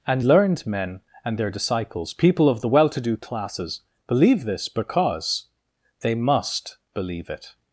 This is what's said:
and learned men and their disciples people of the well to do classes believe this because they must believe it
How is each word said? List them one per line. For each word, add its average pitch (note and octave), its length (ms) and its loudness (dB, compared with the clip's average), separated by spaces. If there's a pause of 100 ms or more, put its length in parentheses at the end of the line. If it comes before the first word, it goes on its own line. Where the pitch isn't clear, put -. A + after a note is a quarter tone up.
and C3 180 0
learned F3+ 420 4
men F#2+ 360 -6 (240)
and A2+ 120 -2
their G#2 140 -2
disciples G#2 600 -4
people E3 360 4
of A2+ 120 0
the B2 80 -2
well D3 200 6
to D3 120 -6
do A#2 160 -2
classes G2 640 -10 (260)
believe C3 380 4
this G2 240 -4
because A2+ 800 -4 (540)
they A#2 140 -2
must A#2+ 640 -2 (180)
believe F2 340 -6
it - 260 -12 (180)